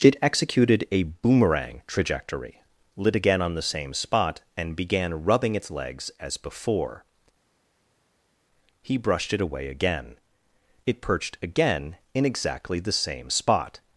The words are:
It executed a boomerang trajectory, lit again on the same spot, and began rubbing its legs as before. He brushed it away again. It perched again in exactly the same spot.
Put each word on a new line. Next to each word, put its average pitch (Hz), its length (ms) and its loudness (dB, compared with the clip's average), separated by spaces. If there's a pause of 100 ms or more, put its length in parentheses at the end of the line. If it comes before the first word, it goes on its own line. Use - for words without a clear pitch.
It 135 160 10
executed 120 720 2
a 95 120 2
boomerang 80 800 2
trajectory, 69 760 -6 (340)
lit 104 180 2
again 95 240 2
on 87 140 0
the 80 80 -4
same 71 320 -6
spot, 92 480 0 (160)
and 82 180 -4
began 87 480 -2
rubbing 110 300 2
its 101 160 -6
legs 67 400 -8 (100)
as 69 180 -8
before. 73 680 -4 (1800)
He 135 160 -2
brushed 101 360 0
it 101 80 0
away 69 260 -4
again. 69 480 -2 (720)
It - 140 -2
perched - 420 -2
again 87 540 0 (180)
in 135 100 2
exactly 87 540 -2
the 95 120 -4
same 64 380 -4
spot. - 520 0 (160)